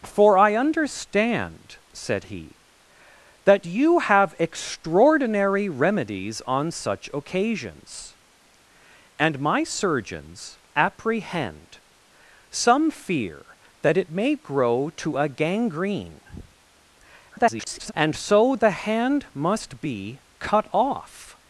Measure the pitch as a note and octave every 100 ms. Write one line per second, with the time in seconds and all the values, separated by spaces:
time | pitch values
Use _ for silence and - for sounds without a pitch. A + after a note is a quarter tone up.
0 | - - G#3 F#3+ G#3 G#3+ C#4+ D#4+ D4+ -
1 | - G3+ A3+ F#3+ F2 E2 - - _ -
2 | - G2+ - G2 D#2 - _ _ _ _
3 | - - _ _ - G3+ E3+ F#3+ D#4 F4
4 | - G3+ F#3+ - E3 - - - D#3+ F3
5 | C#4 D#4 B3 G#3 G3 G3 G3+ C3 D#3+ G#3
6 | A2 G2 G2 A2 - C3 D#3+ - - G2
7 | - D3 - F#3 A3 G#3 A2 D2 - -
8 | - _ _ _ _ _ _ _ - -
9 | _ - D#3 C#3 D3 A3+ D#4+ - F#3+ C#3
10 | G2+ E2 D2+ F2 - - _ D3 F3 -
11 | A3+ A3+ E3+ F3+ A2+ D2+ - - _ _
12 | _ _ - - _ - A#3+ C4 D#4 -
13 | - E3 F#2+ D2 - - _ _ D3+ E3
14 | F3+ E3+ B3 D4+ - C#3 A#2+ A#2+ D3 -
15 | D#3+ C3+ D3+ B2 D#3 G3+ A#3+ D3+ G3 F3+
16 | F2 D2 - - - _ _ _ _ _
17 | - - _ - A#3 A2+ - - - -
18 | D#3 - - G#3 A#3+ C4 A3 F3+ - A3
19 | B3 C#4+ - C#3 D#3+ G#3+ - C3+ D#3+ A2
20 | G2 C3+ _ _ - G#3+ - F#3 C4+ -
21 | - - - -